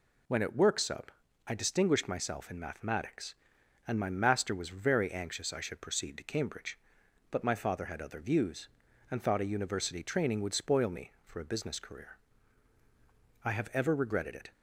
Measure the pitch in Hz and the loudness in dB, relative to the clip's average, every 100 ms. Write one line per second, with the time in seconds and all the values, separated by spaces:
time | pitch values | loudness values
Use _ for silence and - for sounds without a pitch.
0 | _ _ _ 120 101 123 202 - - - | _ _ _ 0 2 6 6 6 -2 -2
1 | - _ _ _ - 117 - - 190 139 | -8 _ _ _ -6 -2 0 4 6 4
2 | - 90 - 71 - 87 78 - 104 107 | 4 -4 -4 -6 -8 -8 -8 -6 -2 0
3 | - - - - _ _ _ _ - 110 | -2 -10 -14 -14 _ _ _ _ -2 0
4 | 98 92 117 127 - 95 85 92 120 127 | 0 4 6 6 2 -2 -4 0 4 4
5 | 95 90 85 - - - - - - - | 2 -2 -6 -6 -8 -6 -8 -8 -4 -4
6 | 73 69 - 151 120 - - - _ _ | -4 -10 -4 -2 -2 -4 -10 -12 _ _
7 | _ _ _ - 117 113 110 90 85 82 | _ _ _ 0 2 2 0 0 -4 -8
8 | 76 78 87 160 98 - - _ _ _ | -8 -8 2 2 2 -4 -16 _ _ _
9 | - 123 - 101 101 104 95 95 - 90 | -8 -2 2 2 2 0 0 -2 -2 -6
10 | - 185 147 107 101 - - 139 110 87 | -2 0 2 2 0 -2 2 2 4 -2
11 | - _ - 87 73 113 - - - 67 | -10 _ -14 -12 -4 -4 -4 -8 -10 -16
12 | - - _ _ _ _ _ _ _ _ | -16 -20 _ _ _ _ _ _ _ _
13 | - _ _ _ 117 104 110 131 127 147 | -20 _ _ _ -2 -2 -2 0 2 2
14 | 120 104 76 - - _ | 2 0 -2 -10 -14 _